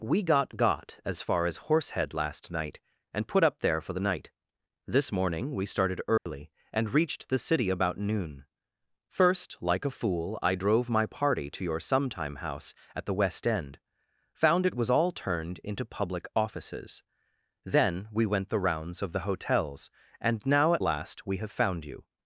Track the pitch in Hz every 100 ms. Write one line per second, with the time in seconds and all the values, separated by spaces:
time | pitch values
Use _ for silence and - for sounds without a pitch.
0 | 113 185 170 143 135 107 117 76 - -
1 | - 90 - 90 85 82 - 156 - 92
2 | 73 78 76 - - 82 78 - _ _
3 | _ - 110 190 160 - 92 80 - 90
4 | 101 82 - _ _ _ _ _ - 120
5 | - 95 92 82 131 117 98 - 95 92
6 | - 110 85 71 76 _ _ 110 110 131
7 | 165 - - 131 - 151 95 92 90 -
8 | 101 107 82 69 - _ _ _ _ _
9 | _ - 180 190 - - 87 92 139 -
10 | 110 87 85 110 90 92 98 113 123 113
11 | 107 - 143 87 71 - 90 80 - 131
12 | 135 - 76 71 82 71 - - - -
13 | - 95 95 - 120 104 71 69 _ _
14 | _ _ _ - 160 175 180 120 110 127
15 | 175 - - 85 80 90 104 101 123 -
16 | 95 90 - 110 107 - - 65 - -
17 | _ _ _ _ _ _ 98 147 110 87
18 | 110 110 110 98 98 110 90 80 80 87
19 | 95 90 90 92 - 127 76 71 - _
20 | _ - 110 113 131 143 156 170 92 76
21 | 78 - - 95 107 - 110 87 73 52
22 | _ _